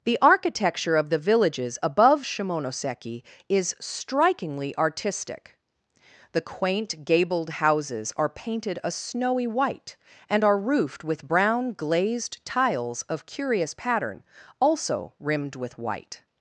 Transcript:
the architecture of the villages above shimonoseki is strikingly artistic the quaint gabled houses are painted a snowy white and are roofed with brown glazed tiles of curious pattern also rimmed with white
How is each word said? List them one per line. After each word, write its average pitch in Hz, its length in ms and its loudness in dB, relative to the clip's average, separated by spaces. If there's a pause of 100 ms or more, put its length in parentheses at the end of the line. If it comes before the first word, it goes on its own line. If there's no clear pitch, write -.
the 240 160 0
architecture 214 760 4
of 151 160 2
the 160 80 2
villages 151 640 2
above 226 380 6
shimonoseki 139 1000 -6 (280)
is 190 300 0
strikingly 180 960 -2
artistic - 800 -4 (720)
the 165 80 0
quaint 190 640 -4
gabled 170 460 2
houses 147 680 0
are 151 140 0
painted 214 520 -6
a 175 100 -4
snowy 247 540 -2
white 233 520 -4 (320)
and 208 120 2
are 202 160 6
roofed 202 460 0
with 151 240 -4
brown 214 480 2
glazed 190 720 -2
tiles 120 580 -2
of 160 220 -6
curious 226 480 -2
pattern 175 500 -4 (360)
also 156 600 0
rimmed 147 360 -4
with 123 240 -8
white 110 420 -6 (200)